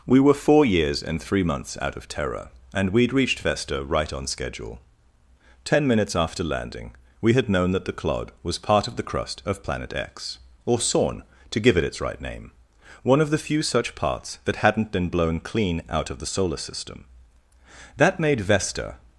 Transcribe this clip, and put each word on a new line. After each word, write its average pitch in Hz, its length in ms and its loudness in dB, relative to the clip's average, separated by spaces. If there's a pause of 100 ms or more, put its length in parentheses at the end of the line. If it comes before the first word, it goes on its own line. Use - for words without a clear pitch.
We 131 120 8
were 139 140 8
four 151 320 6
years 80 380 2
and 78 180 -4
three 98 220 0
months 71 380 -4
out 69 140 -4
of - 120 -14
Terra, 58 420 -6 (240)
and 98 160 0
we'd 117 240 2
reached 135 260 0
Vesta 73 440 -4
right 78 280 0
on 67 160 -8
schedule. 58 540 -10 (840)
Ten 151 240 2
minutes 110 280 2
after 85 280 0
landing, 60 480 -6 (300)
we 113 120 4
had 120 180 4
known 92 240 4
that 95 120 -2
the 98 60 -4
clod 60 400 -4 (100)
was 87 160 -6
part 104 300 2
of 113 80 -12
the 107 80 -6
crust - 420 -8
of 98 180 -6
Planet 64 300 -6
X - 460 -10 (260)
or 120 140 2
Sorn, 69 440 -2 (260)
to 113 100 -2
give 107 180 6
it 73 60 2
its 65 160 -6
right 64 220 -6
name 60 300 -12 (500)
one 135 180 6
of 147 120 2
the 151 120 0
few 151 200 -2
such - 320 -2
parts - 500 -4
that 101 120 -2
hadn't 107 340 2
been 90 180 0
blown 82 300 0
clean 90 500 -2
out 78 200 -4
of 69 100 -10
the 80 60 -10
Solar 87 320 -2
System. - 480 -12 (920)
That 180 220 4
made 147 220 0
Vesta 90 540 0 (220)